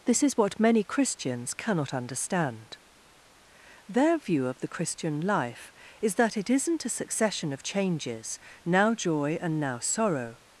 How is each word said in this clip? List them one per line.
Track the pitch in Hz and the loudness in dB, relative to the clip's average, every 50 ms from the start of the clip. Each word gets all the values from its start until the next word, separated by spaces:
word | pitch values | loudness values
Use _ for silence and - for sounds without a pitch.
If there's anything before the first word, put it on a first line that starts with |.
| _ | _
This | - 233 - 285 | 2 4 4 4
is | 285 - | 2 4
what | - 208 196 - - | 4 2 2 2 4
many | 214 226 233 220 196 | 4 6 6 4 2
Christians | - - - 269 - - - - 135 123 120 123 - - | 2 0 0 0 0 0 -4 -4 -4 -4 -4 -6 -8 -8
cannot | - - 233 202 160 143 - - | -6 -4 0 0 0 0 0 -2
understand. | 127 123 120 131 - - - 196 180 160 135 113 110 110 - - - - - - - - - - - - - - - - - - - - - - - - | -6 -4 -4 -6 -6 -4 -2 0 0 0 0 -4 -8 -14 -18 -20 -20 -20 -20 -20 -20 -20 -20 -20 -20 -20 -20 -20 -20 -20 -20 -20 -20 -20 -20 -20 -20 -16
Their | - 185 247 285 320 339 | -2 2 4 4 4 4
view | 302 - - 175 139 127 | 2 0 0 0 2 2
of | 127 127 - | 0 -2 -4
the | - | -8
Christian | - - - 170 - - - - 165 147 147 | -8 -4 -4 -4 -4 -4 -4 -4 -2 -2 0
life | 160 196 208 175 131 120 117 - - - - - - - - - | 0 2 2 2 0 -2 -6 -12 -18 -20 -20 -20 -20 -20 -10 -2
is | - 220 180 | -2 0 2
that | - 233 214 - | 2 2 2 2
it | 220 185 - | -4 0 2
isn't | 247 277 - 339 339 311 - | 2 2 2 0 -2 -2 -2
a | 247 | -6
succession | - - - - - - 220 208 - - - 151 139 | -6 -6 -6 -6 0 0 0 0 0 -2 -4 -4 -4
of | - - | -4 -8
changes, | - - 196 196 185 170 143 - 127 117 110 110 - - - - - - - - | -4 -2 0 0 0 0 -2 -4 -6 -8 -8 -8 -10 -12 -12 -14 -20 -20 -8 -2
now | 170 180 190 202 226 233 | 2 4 4 4 4 2
joy | - - 180 156 151 143 143 160 - | 0 0 0 0 0 0 0 -2 -2
and | 180 170 156 156 | -2 -2 -2 0
now | 147 139 123 117 | -2 -2 -4 -4
sorrow. | - - - - 226 208 165 131 120 117 117 - - - - _ | -2 -2 0 0 0 0 0 -2 -4 -6 -10 -16 -20 -20 -20 _